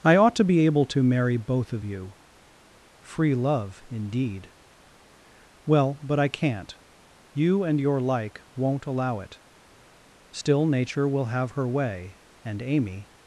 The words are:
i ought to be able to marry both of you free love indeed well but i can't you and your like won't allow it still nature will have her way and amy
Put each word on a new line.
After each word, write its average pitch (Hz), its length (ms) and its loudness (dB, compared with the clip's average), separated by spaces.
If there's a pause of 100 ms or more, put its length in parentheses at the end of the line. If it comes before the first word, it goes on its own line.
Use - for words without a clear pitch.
i 165 120 6
ought 220 220 6
to 226 60 4
be 175 220 4
able 147 200 4
to 135 180 0
marry 123 340 2
both 123 360 -4
of 104 120 -8
you 98 300 -10 (880)
free 156 320 0
love 120 560 -2
indeed 107 580 -4 (1160)
well 143 360 4
but 143 160 -2
i 143 120 2
can't 117 460 -4 (580)
you 180 300 2
and 151 180 0
your 139 180 0
like 123 400 -2 (160)
won't 135 300 -2
allow 127 340 -4
it - 200 -16 (920)
still 147 340 0
nature 143 420 0
will 139 180 -2
have 123 260 -4
her 135 160 -4
way 107 480 -6 (280)
and 107 180 -8
amy 113 480 -4 (160)